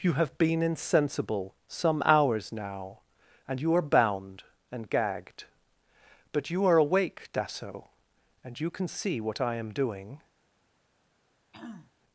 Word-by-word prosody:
You 175 -2 +3
have 160 +2 0
been 165 0 +3
insensible 140 - 0
some 160 -4 0
hours 130 -9 +5
now 100 -3 -9 0.5
and 130 0 -4
you 165 +2 +2
are 175 - +3
bound 95 -8 +2 0.3
and 115 -4 -9
gagged. - - -2 0.9
But 150 0 -2
you 185 +4 0
are 175 -3 +7
awake, 175 +4 +2
Dasso, - - -6 0.6
and 125 0 -12
you 165 +2 -3
can 185 0 -4
see 175 - -3
what 110 0 -4
I 120 -1 -1
am 115 -1 -7
doing." 110 +2 -5
140 Hz, 130 wpm, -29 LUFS, 110-165 Hz, 0.9 s, are